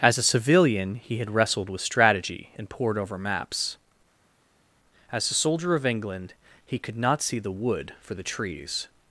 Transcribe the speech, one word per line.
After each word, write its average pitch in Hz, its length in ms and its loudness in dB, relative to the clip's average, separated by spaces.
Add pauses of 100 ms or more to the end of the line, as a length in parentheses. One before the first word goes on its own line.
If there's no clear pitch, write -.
As 120 160 6
a 120 60 -2
civilian 117 720 4
he 120 220 -6
had 113 120 -6
wrestled 107 400 2
with 95 100 -8
strategy 107 760 2
and 104 140 -12
pored 110 280 -2
over 101 200 -6
maps; - 580 -4 (1400)
as 117 180 -2
a - 40 -2
soldier 165 400 2
of 143 100 0
England 104 480 -2 (320)
he - 140 -6
could 110 180 -8
not 123 260 2
see - 160 -4
the 104 120 -4
wood 95 420 -4 (100)
for - 120 -10
the 90 80 -10
trees. 85 680 -6 (220)